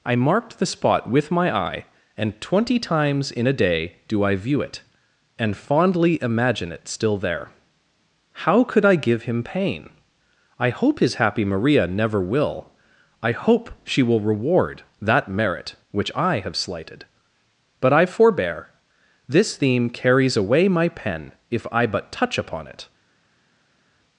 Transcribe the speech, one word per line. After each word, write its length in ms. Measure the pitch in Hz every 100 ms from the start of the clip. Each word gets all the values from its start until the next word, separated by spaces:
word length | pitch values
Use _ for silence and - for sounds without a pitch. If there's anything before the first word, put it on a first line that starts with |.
I 120 | -
marked 420 | 123 131 208 - -
the 80 |
spot 440 | 185 - 120 92 -
with 180 | 127 -
my 260 | 175 175
eye, 300 | 107 82 73 - _ _ -
and 240 | 107 -
twenty 380 | - 185 233 240
times 520 | - 160 147 143 139
in 140 | 117
a 80 | 120
day 440 | 123 95 82 82 _ -
do 160 | 104
I 120 | 101
view 240 | 98 110 139
it, 200 | - - _ _ _ _ _ -
and 180 | 110
fondly 680 | 98 - 143 185 175 170 165
imagine 480 | 123 113 123 107 85
it 160 | 80 -
still 300 | - 110 101
there. 340 | 95 78 - _ _ _ _ _ _ _ _
How 320 | - - 202
could 200 | 247 220
I 120 | 202
give 280 | 180 117 117
him 200 | 123 117
pain! 480 | 117 185 190 82 - _ _ _ _ _ _ _
I 140 | 123
hope 280 | - 285 302
his 160 | 147
happy 300 | - 110 113
Maria 400 | 98 98 135 139
never 360 | 87 95 110 104
will. 500 | 90 131 110 76 - _ _ _ _ _
I 100 | 117
hope 400 | 120 - 233 - -
she 180 | - -
will 200 | 120 117
reward 600 | 104 107 127 175 82 71 - _
that 260 | 104 131 117
merit 480 | 98 107 82 - - _
which 200 | 101 101 127
I 240 | 175 131
have 160 | 92 -
slighted. 480 | - 85 80 - - _ _ _ _ _ _ _
But 100 | 127
I 140 | 143 180
forbear. 680 | - 226 175 87 80 - _ _ _ _ _ -
This 300 | 135 -
theme 340 | - 139 123 120
carries 480 | - 127 131 131 120
away 320 | 95 139 196
my 200 | 175 170
pen 440 | - 110 80 69 _ _
if 180 | 117 -
I 160 | 117 120
but 260 | 101 -
touch 240 | - 240 -
upon 300 | - 80 71
it. 200 | - - _ _ _ _ _ _ _ _ _ _ _ _